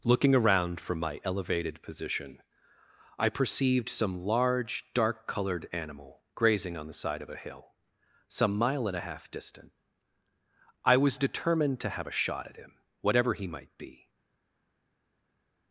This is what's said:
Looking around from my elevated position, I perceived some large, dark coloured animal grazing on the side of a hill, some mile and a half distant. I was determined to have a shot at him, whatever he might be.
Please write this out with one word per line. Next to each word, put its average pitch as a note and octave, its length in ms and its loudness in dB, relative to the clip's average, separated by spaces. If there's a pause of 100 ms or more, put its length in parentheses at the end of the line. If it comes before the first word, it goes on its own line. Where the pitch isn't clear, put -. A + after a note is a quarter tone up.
Looking A#2 300 6
around F#2+ 460 4
from E2+ 200 -4
my D#2 240 -2
elevated F2 600 -2
position, D2+ 580 -8 (760)
I A2+ 100 2
perceived B2+ 580 2
some F#2 380 -2
large, B2 720 0
dark A2+ 320 2
coloured F#2 440 -2
animal D2 520 -8 (100)
grazing G2+ 420 2
on D#2 120 -6
the D#2 60 -10
side D2+ 280 -4
of D2+ 80 -12
a D2 60 -8
hill, C#2 320 -12 (600)
some G#2 300 0
mile B2 300 0
and F#2 100 -2
a F2 60 -4
half D#2+ 280 -10
distant. - 440 -12 (1120)
I B2 120 8
was C#3 200 4
determined D3 640 0
to G#2+ 100 -4
have E2+ 160 -6
a D2+ 60 -10
shot - 360 -4
at - 100 -16
him, - 180 -18 (260)
whatever A#2 320 2
he F#2+ 140 -6
might C#2+ 320 -12
be. C2 300 -16 (1600)